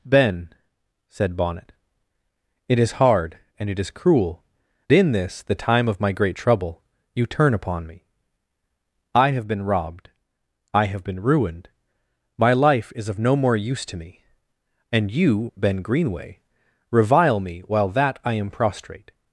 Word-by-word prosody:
"Ben," 115 -11 +3 0.6
said 95 -4 -3
Bonnet, 85 -1 -5 0.9
"it 125 -1 +2
is 115 -2 +2
hard 100 -11 +3 0.2
and 105 -2 -5
it 100 - -5
is 100 -2 -5
cruel, 95 - +1 0.5
in 185 -9 +6
this, 90 -3 -4
the - - -3
time 120 0 +1
of 105 - -2
my 100 -2 0
great 95 -2 -1
trouble, 90 -9 0 0.3
you 120 - 0
turn 145 +1 +2
upon 90 -4 -6
me. 80 +2 -20 1.1
I 130 +3 +6
have 125 -5 -4
been 105 -3 -4
robbed; 90 -3 -4 0.6
I 105 +1 +5
have 100 -2 -6
been 95 -1 -9
ruined; 95 - 0 0.7
my 115 +2 +4
life 130 -3 +3
is 110 -3 -9
of 110 -1 -6
no 125 +4 +3
more 130 -5 +2
use 120 +5 -5
to 95 - -10
me, 85 +1 -17 0.7
and 105 -3 +1
you, 115 - +1
Ben 100 -3 -1
Greenway, 130 - -3 0.5
revile 115 - +4
me 90 -2 -10
while 105 +1 0
that 135 +7 0
I 120 -2 -2
am 100 -2 -4
prostrate." - - -5
105 Hz, 155 wpm, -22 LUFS, 95-125 Hz, 1.1 s, in